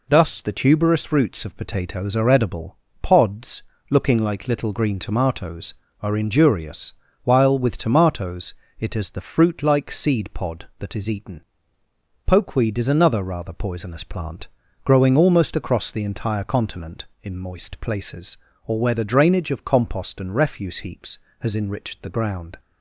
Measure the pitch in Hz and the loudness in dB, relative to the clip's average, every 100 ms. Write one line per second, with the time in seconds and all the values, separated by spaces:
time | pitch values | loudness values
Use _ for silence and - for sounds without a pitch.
0 | _ 147 160 - - - 131 156 165 165 | _ 4 6 2 0 0 2 4 4 2
1 | - 151 110 - 101 - 107 101 90 92 | 2 2 2 0 -4 -6 -6 -6 -6 -6
2 | 101 110 113 131 101 85 82 _ _ _ | -2 0 4 4 2 -4 -10 _ _ _
3 | - 185 107 104 - - - _ _ 135 | 4 4 4 0 -2 -2 -4 _ _ 0
4 | - 117 107 101 - 117 110 101 110 95 | 2 2 0 -4 -4 -4 -2 -2 -2 -2
5 | - 107 131 - 85 82 - - _ _ | -4 0 0 -2 -10 -6 -8 -8 _ _
6 | 104 107 107 110 160 95 78 - - - | -4 -2 0 4 4 2 -4 -6 -6 -8
7 | _ _ - 127 135 135 123 - 113 139 | _ _ 2 4 4 2 -2 -2 0 4
8 | 170 - 92 90 - - _ - 113 113 | 2 0 -8 -4 -4 -4 _ -8 -6 -2
9 | 101 95 - - 175 - 147 147 - - | -4 -6 -4 2 2 2 0 0 0 0
10 | 151 123 101 - 87 85 - _ 101 107 | 2 0 -2 -6 -6 -8 -18 _ -8 -4
11 | 110 104 - 85 _ _ _ _ _ _ | -4 -4 -8 -16 _ _ _ _ _ _
12 | _ _ - 190 196 139 113 107 117 151 | _ _ 2 2 2 0 0 0 0 2
13 | 170 110 92 87 87 92 101 87 92 82 | 2 2 -4 -6 -10 -6 -6 -4 -8 -10
14 | - 95 82 80 - _ _ _ - 135 | -8 -8 -8 -10 -16 _ _ _ 2 4
15 | 131 135 185 175 160 156 - 117 - 110 | 6 6 6 4 2 0 0 0 0 -2
16 | 104 98 113 107 98 127 110 - 82 - | -4 -4 -4 -4 -2 -2 -2 -6 -12 -14
17 | - _ 104 92 92 90 - - - 104 | -18 _ -10 -8 -10 -2 -2 -2 -4 -2
18 | - 90 85 - _ _ - 113 120 117 | -4 -4 -6 -6 _ _ -4 0 0 0
19 | 104 127 160 185 156 135 - 131 117 98 | 0 4 4 2 -2 -8 2 2 2 -2
20 | - - 92 104 151 - 95 - 90 - | -2 -4 -4 -2 -2 -2 -2 -2 -4 -6
21 | - - _ _ 117 110 101 101 - - | -6 -6 _ _ -2 0 -2 -8 -10 -12
22 | 95 113 110 92 85 - _ _ | -8 -6 -6 -6 -12 -18 _ _